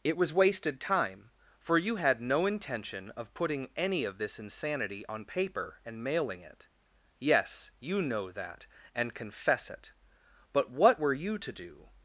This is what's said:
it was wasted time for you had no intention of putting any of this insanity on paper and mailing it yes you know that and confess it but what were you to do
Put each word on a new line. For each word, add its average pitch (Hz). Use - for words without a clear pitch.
it 165
was 165
wasted 190
time 110
for 165
you 208
had 135
no 139
intention 113
of 113
putting 151
any 180
of 98
this 104
insanity 107
on 107
paper 101
and 113
mailing 131
it -
yes -
you 185
know 107
that 90
and 120
confess -
it -
but 131
what 165
were 147
you 190
to 131
do 85